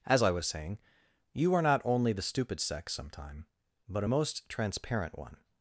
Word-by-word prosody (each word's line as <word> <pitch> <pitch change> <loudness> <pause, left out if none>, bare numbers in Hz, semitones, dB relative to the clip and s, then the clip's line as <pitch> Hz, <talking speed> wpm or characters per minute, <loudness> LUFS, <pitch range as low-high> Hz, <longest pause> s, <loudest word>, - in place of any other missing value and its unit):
As 130 -2 +6
I 95 - +6
was 90 -1 -2
saying, 85 +6 -5 0.5
you 175 +7 +3
are 175 - +5
not 145 -3 +5
only 120 -1 +3
the 95 -2 -4
stupid 130 +4 -2
sex - - -2
sometime, 75 +2 -11 0.4
but 100 +2 -3
a - - 0
most 145 +7 0
transparent 110 -4 -3
one. - - -13
115 Hz, 180 wpm, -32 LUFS, 95-135 Hz, 0.5 s, As